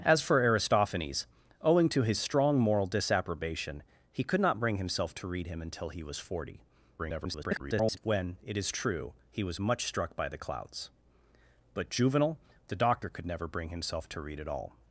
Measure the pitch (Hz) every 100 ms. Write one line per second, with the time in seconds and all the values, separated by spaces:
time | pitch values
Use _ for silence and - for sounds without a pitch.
0 | 160 160 - 147 120 110 - 110 101 92
1 | 73 - - _ _ _ 160 175 165 143
2 | 113 104 - 143 143 143 110 104 98 104
3 | - 98 92 80 82 80 - 73 - _
4 | _ - 127 185 190 107 117 98 92 -
5 | 87 - 95 90 85 82 80 - 82 80
6 | 76 71 - 87 65 - _ _ _ -
7 | 80 78 - 76 76 - 69 107 110 -
8 | 110 101 90 92 - 101 95 - 123 82
9 | 62 - _ - 95 87 101 123 - -
10 | 85 - 73 - - 64 - - - _
11 | _ _ _ _ _ _ _ - 87 -
12 | 127 143 147 156 _ - - 95 120 120
13 | - - 87 85 82 87 82 85 - 80
14 | - - 76 76 76 71 50 - _